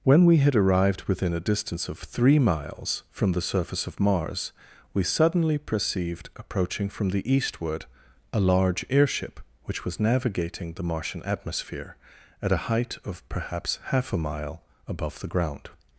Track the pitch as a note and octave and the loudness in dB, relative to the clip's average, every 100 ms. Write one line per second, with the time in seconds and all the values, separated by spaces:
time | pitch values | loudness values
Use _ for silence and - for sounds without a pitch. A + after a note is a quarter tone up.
0 | C3 D#3 F3 E3 C#3 B2 F#2+ F#2 G2 F#2 | 6 8 8 8 6 4 4 4 4 0
1 | - F#2 F2+ E2+ E2+ G#2 - E2+ - D#2+ | -2 0 0 0 0 -2 -2 -6 -6 -8
2 | - - B2 D3+ A#2 D#2 C#2+ - - - | -10 2 4 6 4 0 -4 -10 -8 -8
3 | _ - G2+ F2+ - F#2+ E2+ F2+ - - | _ -2 0 0 0 -2 -2 -6 -8 0
4 | G2+ F#2 D#2+ E2+ - _ - - _ G2+ | 2 2 -2 -6 -10 _ -20 -20 _ -2
5 | F2+ - E3 F3 D#3+ D3+ - G#2+ - F#2+ | -2 2 2 4 0 -2 -2 -4 -2 -4
6 | F2 E2+ - - - G2+ F#2 - G2 - | -4 -6 -12 -18 -6 -2 -2 -2 -6 -2
7 | G2 G2 - C3+ - - E2 D#2+ - - | 0 0 2 0 0 -4 -4 -4 -8 -20
8 | _ _ _ A2 F#2 F#2 F#2+ F2 - C#3 | _ _ _ 2 4 4 4 0 0 2
9 | C#3+ - - - - _ - - - - | 2 0 -8 -12 -18 _ -8 -6 -6 0
10 | G#2+ B2+ A#2+ F#2+ E2+ - E2+ E2 F2 E2 | 0 2 0 -2 -4 -4 -10 -4 -2 -2
11 | - E2 G2+ G2+ E2 - - D2 C#2+ - | -4 -8 -6 -4 -4 -8 -8 -10 -10 -16
12 | - - - _ G2 F2+ - A#2 A#2+ - | -20 -20 -20 _ 0 0 2 -2 -2 -6
13 | - F2 _ F2+ - E2+ - - - C3 | -10 -10 _ -6 -4 -6 -6 -8 -2 -2
14 | - F2+ D2+ D2+ D2 D#2+ _ _ - E2 | 0 -2 -2 -4 -6 -8 _ _ -10 -6
15 | D2+ - - F2+ E2 C#2+ - - _ | -6 -6 -4 -2 -2 -4 -14 -20 _